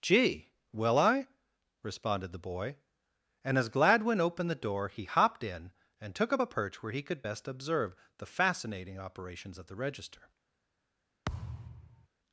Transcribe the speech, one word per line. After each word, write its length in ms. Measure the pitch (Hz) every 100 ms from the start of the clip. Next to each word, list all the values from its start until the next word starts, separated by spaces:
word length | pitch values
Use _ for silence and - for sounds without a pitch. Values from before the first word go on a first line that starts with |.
"Gee! 460 | - 208 226 78 - _ _
Will 240 | 107 113 127
I?" 300 | 185 269 262 _ _ _ _ _
responded 480 | 110 - 113 101 92
the 100 | 87
boy, 360 | 92 90 110 143 _ _ _ _ _ _
and 120 | 135
as 140 | 131 117
Gladwin 500 | 135 165 220 220 214
opened 300 | 170 170 170
the 60 |
door 320 | 151 110 98 101
he 160 | -
hopped 400 | 95 165 220 -
in 300 | 107 87 87 _ _ _
and 160 | 107
took 180 | - 226
up 80 | 254
a 80 | 233
perch 340 | - 101 -
where 120 | 110
he 100 | 113
could 220 | 143 156
best 260 | 104 107 -
observe 480 | 131 135 160 104 - _ _
the 80 | -
fascinating 720 | - 185 170 117 98 92 95
operations 600 | 95 - 90 87 101 92
of 100 | 90
the 80 | 98
register. 540 | 135 - - - - _ _ _ _ _ _ _ _ _ - - - - - - - - _ _ _